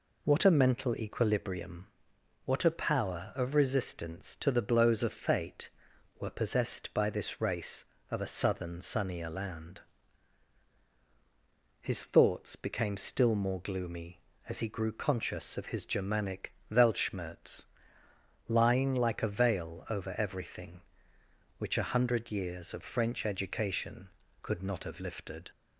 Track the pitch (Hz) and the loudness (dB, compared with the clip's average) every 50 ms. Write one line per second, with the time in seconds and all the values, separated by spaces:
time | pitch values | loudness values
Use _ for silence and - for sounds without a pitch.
0 | _ _ _ _ _ 151 147 156 - 196 170 147 131 131 127 - - 123 - - | _ _ _ _ _ 2 2 6 6 6 8 8 6 6 4 2 0 -2 -2 -2
1 | 110 107 - - 117 107 107 101 - 101 92 90 90 87 87 85 92 - _ _ | -4 -6 0 0 4 4 4 2 0 -4 -4 -4 -6 -8 -10 -12 -14 -16 _ _
2 | _ _ _ _ _ _ _ _ _ - - - - 165 - - - - 156 131 | _ _ _ _ _ _ _ _ _ -2 -2 4 2 2 2 2 -2 0 2 2
3 | 110 95 87 82 92 101 - 135 123 131 143 147 143 127 135 135 - - - - | 2 0 -2 -4 -6 -8 -2 -2 -2 2 4 4 4 4 2 0 0 0 -6 -6
4 | 85 82 85 - - - - - - 143 127 120 107 110 120 117 117 117 113 107 | -6 -6 -8 -8 -10 -12 -12 -2 -2 2 2 2 2 4 4 6 6 6 4 2
5 | 120 104 - - - - 139 95 85 87 - - - - _ _ - - - - | 0 -2 -4 -4 0 0 0 0 0 -6 -10 -14 -16 -16 _ _ -20 -20 -20 -20
6 | - - _ _ - 95 - - 113 101 - 127 117 - - - - - _ 107 | -20 -20 _ _ -8 -6 -2 -2 -2 0 2 0 0 0 -4 -6 -6 -4 _ 0
7 | 104 104 101 107 92 - - - 113 101 90 87 82 - - - - _ _ _ | 0 0 0 -2 -4 -4 -4 -2 -2 -2 -2 -2 -6 -10 -12 -12 -14 _ _ _
8 | _ _ - 95 98 - - - - 113 101 - 92 85 85 85 87 - - 113 | _ _ -4 -4 -2 0 0 2 2 2 2 0 -4 -6 -6 -6 -4 -2 0 0
9 | 101 92 90 85 82 80 80 90 98 95 85 80 80 85 92 - - _ _ _ | 0 -2 -4 -4 -6 -6 -4 -6 -6 -6 -8 -10 -12 -14 -14 -16 -18 _ _ _
10 | _ _ _ _ _ _ _ _ _ _ _ _ _ _ _ _ _ _ _ _ | _ _ _ _ _ _ _ _ _ _ _ _ _ _ _ _ _ _ _ _
11 | _ _ _ _ _ _ _ _ _ _ _ _ _ _ _ _ - - 123 - | _ _ _ _ _ _ _ _ _ _ _ _ _ _ _ _ -4 0 0 0
12 | - - - 160 135 101 90 - - - - - - 104 - - 110 104 101 98 | -2 6 6 8 8 8 4 -2 -6 -12 -12 -6 -6 -6 -2 0 0 0 0 -2
13 | - - - - 127 117 110 104 98 95 95 90 - - 95 92 90 85 85 85 | -2 -2 2 4 4 4 4 2 2 0 -2 -2 -4 -4 -4 -4 -4 -4 -6 -8
14 | 85 85 - _ _ _ _ _ _ - 120 - 120 107 - - 110 113 107 - | -8 -10 -14 _ _ _ _ _ _ -6 -4 -2 -2 -4 -2 -2 -2 -2 -2 0
15 | - - 131 117 - - 101 82 - - - - 95 - - 104 - - - 104 | 0 0 2 2 0 -4 -6 -6 -6 -6 -6 -6 -6 -4 -6 -6 -2 -2 -2 -2
16 | 95 98 107 107 104 98 95 - - - _ - _ - 107 120 123 117 104 - | 0 0 0 0 0 -2 -4 -6 -10 -14 _ -20 _ 2 6 6 6 6 4 0
17 | - - - 92 85 80 80 _ _ - - - - _ _ - - - - - | -2 -2 -2 -6 -6 -6 -10 _ _ -8 -8 -8 -10 _ _ -20 -20 -20 -20 -20
18 | - - - _ _ _ _ _ _ - 113 113 113 120 123 131 135 135 131 127 | -20 -20 -20 _ _ _ _ _ _ 2 4 6 6 6 4 4 2 0 2 2
19 | 120 117 113 - - 104 104 113 123 120 110 90 82 82 82 85 - - 113 101 | 2 0 0 0 -2 -2 2 2 2 4 4 0 -2 -6 -8 -12 -6 -4 -4 -4
20 | 90 95 98 - 107 95 - 92 87 - - - 92 90 90 90 - - _ - | -4 -4 -2 -2 -2 -2 -2 -6 -8 -8 -10 -12 -12 -12 -14 -18 -20 -20 _ -20
21 | _ _ _ - _ _ _ _ _ _ _ _ 110 - - - 101 - - 123 | _ _ _ -20 _ _ _ _ _ _ _ _ -4 -2 0 -2 -2 2 2 2
22 | 127 123 123 117 113 - 107 101 92 87 90 90 90 - - 87 - - - 123 | 4 4 2 -2 -2 -2 -2 -2 -2 -2 -4 -6 -8 -8 -10 -10 -10 -4 -2 0
23 | 113 113 117 - - 107 98 95 98 92 - - 107 101 95 - - - - 90 | 0 0 -2 -2 -4 -4 -2 -2 -6 -6 -2 -2 -2 -2 -2 -4 -6 -8 -10 -12
24 | 95 - - _ _ _ _ _ - - 107 90 95 95 92 - - 87 82 - | -14 -16 -20 _ _ _ _ _ -4 -4 -4 -2 -2 -4 -4 -4 -6 -8 -8 -6
25 | 92 90 - - - - 78 82 87 - _ _ _ _ _ | -8 -8 -8 -8 -10 -10 -10 -10 -10 -14 _ _ _ _ _